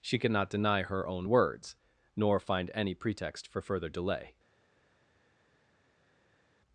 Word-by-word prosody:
She 125 - +1
could 120 0 +2
not 100 -3 +2
deny 105 -1 +3
her 95 +1 -3
own 90 +1 -4
words, 125 +3 +3 0.4
nor 105 -2 +4
find 90 -2 -2
any 100 -4 -1
pretext 110 +1 -5
for - - -5
further - - -4
delay. - - -4
100 Hz, 125 wpm, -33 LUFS, 95-110 Hz, 0.4 s, nor